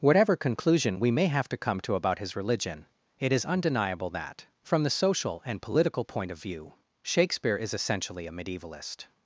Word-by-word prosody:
Whatever 195 +8 +7
conclusion 130 - +2
we 120 +2 +4
may 175 +11 +4
have 140 -6 +1
to - - -4
come 95 - -2
to - - -2
about - - +1
his 95 -3 -7
religion, 95 -7 -2 0.3
it 130 -1 0
is 130 -4 +3
undeniable 120 - 0
that, 85 -2 -9 0.2
from 165 - +2
the 145 - +2
social 180 - +1
and - - -5
political - - +1
point 95 -1 -5
of 85 -3 -11
view, 80 -5 -10 0.3
Shakespeare 170 - +2
is 110 -1 -5
essentially 95 -4 -2
a 85 - -9
medievalist. 85 -3 -9
110 Hz, 180 wpm, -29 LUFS, 90-145 Hz, 0.3 s, Whatever